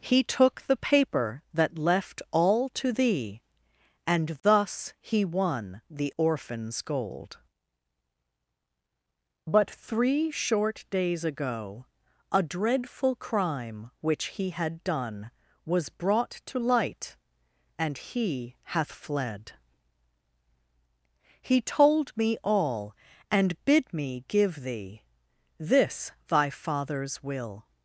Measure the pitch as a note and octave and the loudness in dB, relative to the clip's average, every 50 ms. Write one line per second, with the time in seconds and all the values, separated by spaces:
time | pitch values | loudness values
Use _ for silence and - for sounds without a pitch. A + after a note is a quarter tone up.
0 | - - B3 C4 B3 - - - C4 C4 _ - - - C4+ - - - C#4+ C#4+ | 0 2 2 2 2 0 4 4 4 4 _ -2 0 0 0 0 2 4 4 4
1 | C#4 _ - C#3 A#2+ G#2+ A2+ D3 _ _ - D#3 D#3+ - - E3 D3+ F3 F3 F#3+ | 4 _ 0 -2 0 -2 -4 -8 _ _ 0 0 0 0 0 -2 0 2 2 2
2 | - - - - - _ - D#3+ E3+ F#3 G#3+ A#3 C4 C4 _ - - C4 A3 C4 | 0 -6 -14 -16 -12 _ 2 2 4 4 4 2 0 -2 _ -4 -2 -2 0 2
3 | C4 A#3+ G#3 C#3+ A2+ G#2 G2 A2+ _ _ _ _ _ _ _ _ _ _ _ _ | 2 2 2 0 -4 -6 -10 -14 _ _ _ _ _ _ _ _ _ _ _ _
4 | _ - F3 E3+ D#3+ D3+ D#3+ - _ G3+ G#3+ G#3 G3+ - - - - - - _ | _ 0 2 2 0 -2 -6 2 _ 6 6 6 4 0 -6 -12 -12 -14 -16 _
5 | _ - A3 G#3+ G3+ F3 E3 F#3 F#3+ F3 C#3+ A#2+ G#2 F#2 F2+ G#2+ _ _ D3+ C#3+ | _ -2 0 0 0 0 0 0 0 0 0 -2 -4 -8 -12 -14 _ _ -6 -4
6 | D3 C#3 _ - D#3+ D#3+ D#3+ C#3+ - - A#2+ A2+ A2+ A2 A2 - - - D3+ C3+ | -4 -4 _ 0 2 2 2 0 -4 -8 -8 -6 -6 -6 -8 -8 -6 -4 -4 -4
7 | A2+ F#2+ B1+ C2+ - - - - _ _ _ _ _ _ _ _ _ _ _ _ | -4 -4 -8 -10 -12 -14 -18 -20 _ _ _ _ _ _ _ _ _ _ _ _
8 | _ _ _ _ _ _ _ _ _ _ _ _ _ _ _ _ _ _ _ _ | _ _ _ _ _ _ _ _ _ _ _ _ _ _ _ _ _ _ _ _
9 | _ _ _ _ _ _ _ _ _ D#3+ D#3+ G#3 G#3 - - - - - A3+ A3 | _ _ _ _ _ _ _ _ _ 4 4 4 4 4 -4 -20 -10 -4 0 2
10 | A#3+ B3+ C#4 D4 D#4+ D#4+ D4 - - - A#3 G#3 G#3 G#3+ G#3+ - - _ - F#3 | 2 2 2 0 0 -2 -4 -6 -2 0 0 0 0 -2 -4 -8 -10 _ -2 0
11 | F#3 F3 F3 D#3+ D#3+ D#3+ C#3+ - C#3+ C3 A#2 A2+ G#2+ G2 G2+ A#2+ B2+ _ _ _ | 0 0 -2 -2 -2 -4 -4 -2 -4 -4 -4 -4 -6 -8 -10 -12 -16 _ _ _
12 | _ _ _ _ _ _ - G3 F3+ C#3+ - F3+ G3+ A3+ B3+ C4+ B3 - - - | _ _ _ _ _ _ 0 0 0 0 -4 -2 0 0 0 0 -2 -6 -6 -2
13 | - C4 A#3+ _ - - - G#3 F#3 E3+ D3 C3 A#2+ A2+ A2 G#2+ G#2+ B2 _ _ | 0 0 0 _ -6 -2 0 0 0 0 -2 -4 -6 -8 -8 -10 -12 -14 _ _
14 | - D#3+ D#3 - - - - - F#3+ F#3 E3 - E3+ D#3 E3 E3 _ F#3+ E3 C#3 | -2 -2 0 0 -4 -10 -4 -4 -4 -4 -2 -4 -4 -4 -4 -6 _ -2 -2 -2
15 | B2+ A2+ G#2+ G#2 G#2+ A#2 _ _ _ _ _ _ _ D3+ F3 F3+ D#3 - _ _ | -2 -4 -6 -8 -10 -12 _ _ _ _ _ _ _ -2 -2 0 -2 -4 _ _
16 | F3 F#3+ G#3 A3+ A#3+ - - - _ - - C4 A#3 A#3+ B3+ A#3 E3+ A2 - _ | 0 0 0 0 0 -4 -10 -18 _ -6 -4 -2 0 2 2 2 2 -2 -6 _
17 | - - - _ _ _ _ _ _ _ _ _ _ _ _ - D#3+ D#3 C#3 - | -16 -16 -16 _ _ _ _ _ _ _ _ _ _ _ _ -4 -4 -4 -4 -6
18 | - - - A#3+ A#3 G3 C#3+ B2+ A#2+ A#2+ _ _ _ - - E3+ D3 - - - | -10 -8 -4 -2 -2 -2 -2 -4 -6 -8 _ _ _ -4 -2 -2 -2 -2 -6 -18
19 | - - D3 C#3+ C3 A#2+ G#2+ G2+ A2 - - _ _ _ _ _ _ _ _ _ | -8 -4 -4 -2 -2 -4 -6 -10 -12 -18 -20 _ _ _ _ _ _ _ _ _
20 | _ _ _ _ _ _ _ _ _ _ _ _ _ _ _ _ _ _ _ _ | _ _ _ _ _ _ _ _ _ _ _ _ _ _ _ _ _ _ _ _
21 | _ _ _ _ _ _ _ _ _ - B3+ B3+ - - - - C#4+ D4 D4+ D#4 | _ _ _ _ _ _ _ _ _ 2 2 2 2 0 4 6 6 6 6 4
22 | C#4+ - - G#3+ A3 A3 A3+ - - G3+ G#3+ G3+ E3 C#3 A#2+ G#2+ G#2 G#2 - _ | 0 -2 -2 -2 0 0 0 -2 0 0 2 2 2 0 -2 -4 -6 -8 -12 _
23 | _ - - _ _ _ G#3 G3 G3 F#3 D#3+ _ _ - D4 D#4+ C4 _ - D#3 | _ -20 -20 _ _ _ 2 2 2 2 0 _ _ 4 4 4 2 _ -6 -6
24 | D3 C3+ B2+ B2+ B2+ - - G#3 G#3 F#3+ D#3+ D3 B2 C3 B2 A2 G2 F#2+ G#2 G#2+ | -4 -4 -6 -8 -8 -2 2 2 2 2 -2 -6 -8 -6 -6 -6 -8 -10 -12 -16
25 | _ _ _ _ _ _ _ _ _ _ _ _ D#3+ D#3 A#3+ C#4 G#3 C3 - - | _ _ _ _ _ _ _ _ _ _ _ _ 0 4 4 4 4 2 -2 -10
26 | - - - _ _ - E3+ D3+ D3 C#3+ - - - E3+ D3+ C#3+ C#3+ C3+ D3+ C3+ | -12 -14 -16 _ _ 2 2 2 2 2 -4 -8 -4 -2 -2 -2 -2 -2 -4 -4
27 | C3+ C3+ - - - C#3 C#3 C3 A#2+ A2 G2 G#2 _ _ _ _ | -4 -6 -8 -10 -8 -6 -6 -6 -6 -8 -10 -14 _ _ _ _